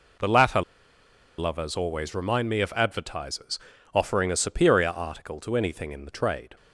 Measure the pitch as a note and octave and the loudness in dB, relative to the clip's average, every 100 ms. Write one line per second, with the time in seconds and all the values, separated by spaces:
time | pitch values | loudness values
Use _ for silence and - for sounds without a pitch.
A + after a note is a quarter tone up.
0 | _ _ G2+ A#2 C3 G#2+ F2 _ _ _ | _ _ 4 6 6 4 -2 _ _ _
1 | _ _ _ - E2+ D#2+ D#2 F#2+ F2 D#2 | _ _ _ -4 -4 -2 -6 -4 -4 -4
2 | D#2 F#2+ F#2 A#2+ A#2 G#2+ G2 - A2+ - | -6 -4 -2 -2 0 0 -2 0 0 -2
3 | - E2 C#2 - - - - - _ G2+ | -8 -10 -8 -12 -10 -12 -12 -20 _ 0
4 | - G#2 F#2 E2+ - - E3+ G#2 E2+ E2+ | 2 2 2 0 -2 4 6 6 4 -2
5 | E2 D2+ - D#2 A2 A#2+ F#2+ - D#2 C#2 | -8 -10 -12 -12 -4 -2 -2 -4 -10 -10
6 | C#2 - A#2+ C#2+ A#1+ - _ | -12 -4 -2 -2 -10 -20 _